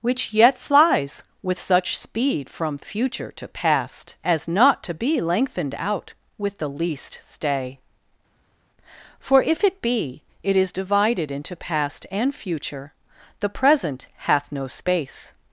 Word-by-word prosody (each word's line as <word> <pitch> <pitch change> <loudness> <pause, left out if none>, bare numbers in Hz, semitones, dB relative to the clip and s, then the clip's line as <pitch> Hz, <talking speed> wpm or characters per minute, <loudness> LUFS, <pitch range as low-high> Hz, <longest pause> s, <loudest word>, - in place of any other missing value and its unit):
Which 245 -1 -1
yet 240 +4 +7
flies 280 - +4 0.2
with 185 -1 -2
such 180 -1 +2
speed 225 - -2
from 155 -3 -4
future 235 - -4
to - - -11
past, - - -1
as 165 -4 +1
not 235 +11 +5
to 170 - -5
be 280 - 0
lengthened 170 - -1
out 210 0 -4 0.2
with 200 0 -3
the 150 - -3
least 150 +1 -5
stay. 135 -3 -3 1.4
For 270 -1 +5
if 320 +5 0
it 390 -1 +2
be, 215 - -1 0.2
it 195 -1 +1
is 190 -1 +3
divided 195 -3 +1
into 145 +6 -6
past 155 -3 -3
and 245 +8 0
future. 150 - -6 0.5
The 205 - -1
present 260 - +2
hath 145 0 +1
no 135 -2 -4
space. 165 +2 -3
185 Hz, 140 wpm, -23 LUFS, 150-240 Hz, 1.4 s, yet